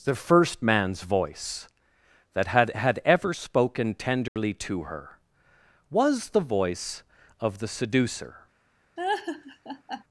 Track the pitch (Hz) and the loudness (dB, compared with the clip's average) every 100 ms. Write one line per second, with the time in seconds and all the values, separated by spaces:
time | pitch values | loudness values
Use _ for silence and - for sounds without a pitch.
0 | - 127 - 175 165 - 113 107 95 92 | -2 -4 6 6 6 0 2 4 2 -4
1 | 90 98 78 - - - - _ _ _ | 0 2 2 -6 -10 -10 -14 _ _ _
2 | _ _ _ - 98 123 117 - 127 110 | _ _ _ -2 2 4 4 0 -2 0
3 | - 175 196 165 - 127 123 - 113 101 | 2 2 0 -8 -2 0 2 0 -4 -4
4 | - 127 120 110 107 98 - 95 76 78 | -4 -4 -4 -4 -4 -6 -6 -6 -6 -12
5 | 69 - _ _ _ _ _ _ _ 180 | -12 -20 _ _ _ _ _ _ _ 0
6 | 277 262 - 220 147 101 90 87 - - | 2 0 0 0 2 0 0 -2 -8 -12
7 | _ _ _ _ 113 101 110 - 120 131 | _ _ _ _ -6 -4 -10 -6 0 2
8 | 120 - 62 - _ _ _ _ _ - | 0 -4 -14 -18 _ _ _ _ _ -6
9 | 359 403 370 302 277 - - 269 - 247 | -4 -2 -4 -12 -16 -20 -18 -18 -14 -14
10 | _ | _